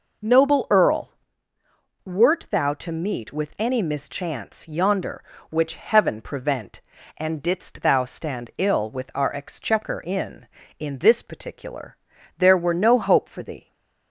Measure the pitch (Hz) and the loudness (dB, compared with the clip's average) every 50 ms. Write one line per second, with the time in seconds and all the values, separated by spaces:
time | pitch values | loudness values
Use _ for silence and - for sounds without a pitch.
0 | _ _ _ _ - 214 240 262 277 247 285 277 - _ 208 190 175 147 104 67 | _ _ _ _ 0 4 6 6 6 6 2 0 2 _ 4 4 4 4 2 0
1 | - _ _ _ _ _ _ _ _ _ _ _ _ _ _ _ _ _ _ _ | -4 _ _ _ _ _ _ _ _ _ _ _ _ _ _ _ _ _ _ _
2 | _ 185 180 185 226 285 330 330 - _ - 170 143 143 147 _ - 170 165 160 | _ -8 2 4 4 4 4 0 -4 _ -2 0 0 0 -2 _ -6 -6 -4 -4
3 | 170 208 202 131 107 - - 151 151 - - - 214 247 262 240 190 151 151 143 | -4 -4 -4 -4 -6 -6 -6 -6 -6 -6 -4 -4 -2 -2 0 0 0 -2 -2 -4
4 | - - - - 185 170 147 117 98 - - - - - 151 160 180 202 202 196 | -4 -6 -6 -6 -6 -4 -4 -6 -8 -8 -8 -8 -8 -6 -4 0 0 2 0 0
5 | 151 113 - - _ - - - - _ - 160 165 160 - - - - - 220 | -2 -6 -10 -10 _ -20 -20 -20 -18 _ 0 0 0 0 -2 -12 -8 2 2 4
6 | 185 151 110 110 _ - 151 131 127 147 139 123 107 - - - _ _ _ - | 4 2 -4 -4 _ -8 -10 -4 -2 -2 -2 -2 -4 -10 -16 -20 _ _ _ -20
7 | - - _ _ 156 156 160 147 135 170 180 _ - - _ - - 160 139 131 | -20 -20 _ _ -6 -6 -4 -4 -2 -4 -2 _ -6 -10 _ -2 2 2 2 2
8 | 127 - - - - 156 131 120 120 - _ - 185 202 175 117 107 113 131 131 | 0 -2 -4 -4 -4 -4 -6 -6 -8 -10 _ -4 -2 0 0 0 -2 -2 -6 -8
9 | 127 - _ 139 139 - - 139 - - - - - - 220 214 - - 113 92 | -10 -6 _ -2 -2 -2 -2 -6 -10 -8 -10 -8 -2 -2 -2 -2 -2 -6 -8 -6
10 | - 170 196 190 123 95 65 57 - _ _ - - - _ _ 151 147 139 127 | -4 -4 -4 -4 -4 -6 -10 -16 -20 _ _ -20 -20 -20 _ _ -8 -8 -6 2
11 | 143 208 240 - - - 160 _ - 98 - - - - 62 - - - - _ | 4 4 4 4 -2 -8 -12 _ -10 -12 -10 -10 -12 -12 -10 -10 -14 -14 -18 _
12 | _ _ _ _ - _ _ _ 180 185 190 180 170 175 170 175 202 226 247 233 | _ _ _ _ -20 _ _ _ 6 6 6 6 4 0 0 2 4 4 4 4
13 | 196 190 185 151 - - - - 113 - 82 67 _ _ _ _ _ _ _ _ | 4 4 4 2 2 -2 -14 -12 -10 -10 -12 -12 _ _ _ _ _ _ _ _
14 | _ _ | _ _